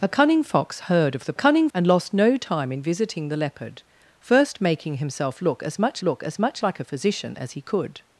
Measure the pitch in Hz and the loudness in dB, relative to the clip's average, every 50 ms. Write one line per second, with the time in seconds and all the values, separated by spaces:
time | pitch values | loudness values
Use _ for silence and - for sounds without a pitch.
0 | - 190 - - 285 302 320 320 294 - - 151 - - - - - - 180 170 | -2 0 2 4 4 6 4 2 2 2 0 0 0 0 -10 -14 -2 0 2 2
1 | 156 139 131 131 - - - - - 285 294 320 320 302 - 185 175 175 180 175 | 2 2 0 -4 -8 -8 -6 2 2 4 4 4 2 2 2 2 4 4 4 4
2 | - - - 196 208 233 262 254 - - 180 156 139 127 131 139 139 165 170 175 | 2 -2 0 2 4 4 2 0 -2 -4 -2 -2 -2 -4 -6 -4 -4 -4 -2 -2
3 | 220 - - 170 151 147 151 151 151 139 _ - 127 110 113 - _ _ _ _ | -4 -4 -4 -8 -6 -4 -4 -4 -4 -4 _ -10 -14 -14 -14 -18 _ _ _ _
4 | _ _ _ _ _ - 240 262 285 - - - 196 175 160 - - 160 147 123 | _ _ _ _ _ 4 4 4 4 2 0 -2 0 0 0 0 -2 -6 -4 -4
5 | 147 143 - - 147 135 123 - 185 165 127 - - 156 - - 208 269 - - | -4 -6 -4 -4 -4 -4 -4 0 0 0 0 0 -6 -8 -2 -2 -2 -2 -2 -2
6 | 185 170 135 - - 156 - - 202 269 - - - 196 - - 135 - 147 131 | -2 -2 -2 -2 -6 -10 -4 -2 -2 -2 -2 -2 -2 -2 -2 -4 -10 -10 -8 -2
7 | - 208 196 - - 117 - - 135 120 - 143 135 - - 190 143 135 147 - | -2 -2 -2 -2 -8 -10 -10 -10 -12 -10 -10 -14 -8 -4 -4 -2 -2 -4 -10 -16
8 | _ _ _ | _ _ _